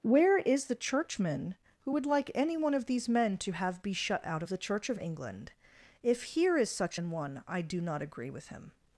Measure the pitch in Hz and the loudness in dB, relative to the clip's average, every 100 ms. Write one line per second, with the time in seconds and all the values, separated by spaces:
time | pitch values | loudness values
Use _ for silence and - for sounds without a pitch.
0 | 220 269 359 392 - 269 - 240 - 269 | 6 8 8 6 4 2 0 -4 0 0
1 | 330 - 180 147 175 - _ _ - 285 | 0 -2 0 0 -4 -10 _ _ -2 -2
2 | 277 285 277 - 302 330 302 277 233 247 | 2 2 2 0 0 0 0 0 0 -2
3 | 240 233 226 190 - 170 185 180 202 185 | 2 2 2 0 -4 -2 -4 -2 -4 -4
4 | - 196 - 160 170 185 - 202 - 202 | -2 -2 -2 -4 -4 -6 -2 -2 -2 -4
5 | 175 156 127 95 151 - _ - - _ | -4 -6 -8 -10 -14 -18 _ -20 -20 _
6 | 240 240 - 320 359 330 214 - 180 - | 0 0 0 2 4 4 2 0 -2 -2
7 | 170 165 143 139 - 175 160 175 170 147 | -4 -4 -6 -8 -6 -4 -2 -2 -2 -4
8 | 147 - 123 135 - - - _ _ | -6 -8 -10 -10 -12 -16 -16 _ _